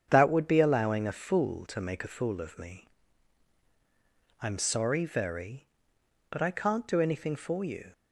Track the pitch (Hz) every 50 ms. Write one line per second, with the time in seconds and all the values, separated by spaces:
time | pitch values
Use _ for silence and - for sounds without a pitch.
0 | _ _ - 135 143 139 156 165 156 - 165 156 156 151 139 117 110 110 107 107
1 | 107 104 - - - - 190 185 143 98 87 85 90 - - 104 95 90 92 -
2 | - - - - 127 117 101 87 82 78 - - 85 87 92 92 _ _ _ _
3 | _ _ _ _ _ _ _ _ _ _ _ _ _ _ _ _ _ _ _ _
4 | _ _ _ _ _ _ _ _ - 110 101 92 - - - 113 110 117 139 165
5 | 170 156 - 120 101 87 82 85 90 101 123 135 _ _ _ _ _ _ _ _
6 | _ _ _ _ _ _ - 147 156 180 180 - - 208 214 233 240 - - 170
7 | 165 160 160 - - 156 151 - - - 165 185 202 165 104 85 - 92 - _
8 | _ _